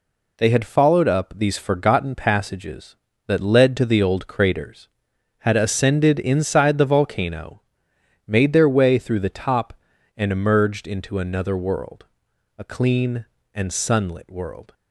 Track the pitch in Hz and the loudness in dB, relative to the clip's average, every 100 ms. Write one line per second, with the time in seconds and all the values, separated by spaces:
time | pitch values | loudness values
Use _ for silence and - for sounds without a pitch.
0 | _ _ _ _ 113 120 110 - 143 175 | _ _ _ _ 2 2 0 2 4 4
1 | 143 92 92 92 107 - - 90 107 123 | 2 0 -4 -4 -2 -2 -6 0 2 2
2 | 135 127 - 104 - 95 85 76 - _ | -2 -4 0 0 -4 -12 -12 -14 -18 _
3 | _ _ - 98 98 117 131 127 120 110 | _ _ -4 -4 4 6 6 4 0 2
4 | 95 95 - - 98 85 73 - - _ | 2 -2 -6 0 0 0 -8 -18 -20 _
5 | _ _ _ _ - 110 110 - 135 147 | _ _ _ _ 0 0 0 0 0 4
6 | 151 143 - 139 151 156 143 147 135 143 | 2 2 0 -2 2 2 2 2 2 2
7 | 147 - 87 80 76 - _ _ _ _ | 0 -4 -6 -8 -14 -18 _ _ _ _
8 | _ _ - 107 143 160 151 135 131 127 | _ _ -2 2 4 4 4 4 4 2
9 | - 107 95 - - 123 - - _ _ | 0 -4 -4 -6 -4 -4 -4 -16 _ _
10 | _ - 104 95 101 107 104 104 - 98 | _ -6 -4 -2 2 2 0 -4 -8 -10
11 | - 98 92 92 95 95 92 92 - - | -6 -6 -4 -4 -4 -4 -4 -4 -8 -18
12 | - _ _ _ _ - - - 127 123 | -20 _ _ _ _ -20 -16 -2 0 0
13 | 123 120 113 _ _ - 95 - - 113 | -2 -6 -10 _ _ -8 -6 -6 0 0
14 | 95 82 - 90 85 50 - _ _ | 0 -8 -12 -10 -10 -12 -20 _ _